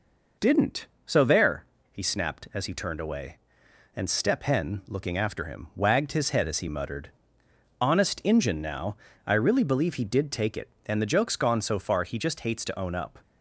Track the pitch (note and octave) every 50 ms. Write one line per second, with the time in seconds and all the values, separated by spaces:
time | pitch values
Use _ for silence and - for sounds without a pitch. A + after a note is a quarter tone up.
0 | _ _ _ _ _ _ _ _ - A#3+ C#4+ E4 - - - - - _ _ _
1 | _ - - D#3 C3+ A#2+ D3+ G#3+ G#3 A2 D2+ - - _ _ _ _ _ _ -
2 | G2 - - G2 F2 D#2 D2 - - - - G#2 - - F2 - - F2+ D#2+ D#2
3 | D#2+ D#2 D2 C#2+ C2+ - - _ _ _ _ _ _ _ _ _ - _ _ A#2
4 | G2 F2+ - - - G3+ - - - C#3+ C#3+ G#2 D#2 D2+ G#2 G2 - - G2+ F#2+
5 | - G2 F2 F#2 G#2+ G#2 - - - D#2+ A#1+ G1+ D#2+ - _ - G2+ G#2 A#2 C3+
6 | D3+ C#3+ - D#3 C#3+ - - A#2+ F2 D#2+ D2+ - F#2 D#2+ D2+ C#2+ C#2+ - C#2 C#2+
7 | D#2 - _ _ _ _ _ _ _ _ _ _ _ _ _ _ B2 C3+ D#3+ F#3+
8 | G3 - - - - F#3 A3 A#3 D#3 A#2 E2 D#2 D2+ D#2 C#2+ C2 D#2+ G#2 G#2 _
9 | - - - _ _ - G#2 G#2+ A2+ E3+ A#3+ C4+ G3+ C3+ C3 C3 D#3+ F3 C#3 -
10 | A#2+ G2 - C3 D#3 C#3+ - - G#2+ A2 - - - _ _ _ _ - G#2+ G#2+
11 | G#2+ G#2 C#3+ F#3 A#3 A3+ - - - A#2+ A#2 A2 - - A2 F#2+ - - G#2 F2+
12 | F2 - - A2 - D#3+ - - - A#2 A#2 - - - - - F#2+ F2+ F2 F2
13 | D#2+ - _ - _ _ _ _